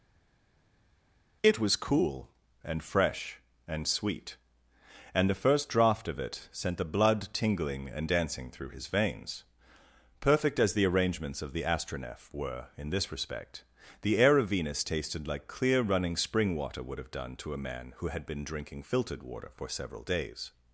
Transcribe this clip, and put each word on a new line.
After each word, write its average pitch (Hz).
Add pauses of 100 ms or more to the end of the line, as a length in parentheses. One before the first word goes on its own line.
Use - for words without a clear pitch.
(1400)
It 214
was 110
cool, 71 (340)
and 80
fresh, - (280)
and 80
sweet, - (800)
and 95
the 95
first 143
draught 113
of 67
it -
sent 90
the 92
blood 104
tingling 73
and 73
dancing 80
through 67
his 67
veins. 87 (760)
Perfect 147
as 104
the 104
arrangements 87
of 69
the 80
Astronef 71
were 64 (100)
in 73
this 92
respect, - (380)
the 104
air 139
of 120
Venus 82
tasted 78
like 73
clear 131
running 90
spring 104
water 67
would 65
have 65
done 64
to 76
a 69
man 62
who 87
had 76
been 73
drinking 71
filtered 117
water 62
for 65
several 58
days. 73 (220)